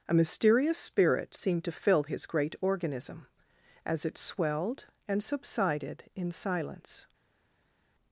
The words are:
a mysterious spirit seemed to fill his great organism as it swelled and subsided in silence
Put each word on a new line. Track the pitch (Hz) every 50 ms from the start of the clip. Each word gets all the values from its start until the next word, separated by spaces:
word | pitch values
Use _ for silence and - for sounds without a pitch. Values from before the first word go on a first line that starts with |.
| _
a | - 170
mysterious | 165 165 - - - - 214 220 254 277 311 330 -
spirit | - - _ - 180 160 127 - - - -
seemed | - - 185 175 170 -
to | 170
fill | 160 - - 202 190 151 143
his | 143 160 - -
great | - - 156 147 156 - -
organism | - 190 196 180 180 151 143 123 - - - 160 147 _ _ _ _ _ _ _ _ _ - - _
as | - 160 156 -
it | 160 -
swelled | - - - - - 165 151 151 151 170 214 269 - - - _ _ _
and | - 202 208 208
subsided | - 285 277 - - - 240 202 175 151 151 143 143 147 - - - _
in | 190 175 175
silence | 170 - - 202 180 175 147 143 - - - - - - - _ _ _ _ _ _ _ _ _ _ _ _ _ _ _ _ _ _ _ _ _